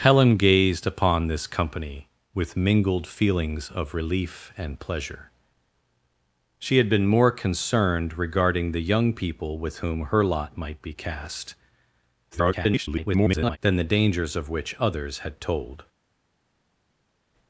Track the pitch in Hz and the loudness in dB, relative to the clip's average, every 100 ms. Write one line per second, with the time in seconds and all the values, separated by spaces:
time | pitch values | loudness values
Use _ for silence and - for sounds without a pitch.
0 | 135 139 127 104 98 95 95 87 92 - | 6 6 6 6 6 6 4 0 -6 0
1 | 92 85 82 78 - - 85 80 76 73 | 2 2 0 -4 -4 -2 -2 -4 -8 -12
2 | - _ _ 95 85 92 95 107 95 90 | -16 _ _ -6 -4 0 2 4 2 -2
3 | 82 - 104 90 80 76 71 - 76 85 | -4 0 2 2 -2 -6 -8 -8 -6 -6
4 | 80 92 87 - - - 80 65 - 82 | -4 -4 -4 -10 -16 -10 -10 -10 -8 -8
5 | - - - _ _ _ _ _ _ _ | -8 -14 -20 _ _ _ _ _ _ _
6 | _ _ _ _ _ _ - 131 107 104 | _ _ _ _ _ _ 0 2 4 2
7 | 98 110 123 - 98 87 - 117 95 85 | 4 6 4 2 -2 -2 0 2 2 0
8 | 82 78 87 90 90 87 85 82 82 107 | -2 -4 -2 2 2 2 -2 -4 0 2
9 | 117 113 90 80 80 80 80 - 87 80 | 2 0 -6 -4 -8 -6 -6 -6 -4 -4
10 | 73 107 101 78 73 - 80 76 - 90 | 0 2 2 0 -4 -10 -10 -10 -14 -10
11 | - 78 76 - - - _ _ _ _ | -10 -10 -10 -12 -14 -18 _ _ _ _
12 | _ _ _ - 87 92 90 117 - 78 | _ _ _ 0 0 0 -2 -2 -2 -4
13 | 90 95 107 120 - - 104 90 82 104 | 0 2 4 2 0 0 0 0 2 2
14 | 107 87 80 90 73 80 - - 113 82 | 2 2 -2 -4 -4 -6 -6 -4 -4 -2
15 | 71 - 80 76 - 80 62 71 - _ | -8 -10 -12 -8 -4 -4 -6 -16 -20 _
16 | _ _ _ _ _ _ _ _ _ _ | _ _ _ _ _ _ _ _ _ _
17 | _ _ _ _ | _ _ _ _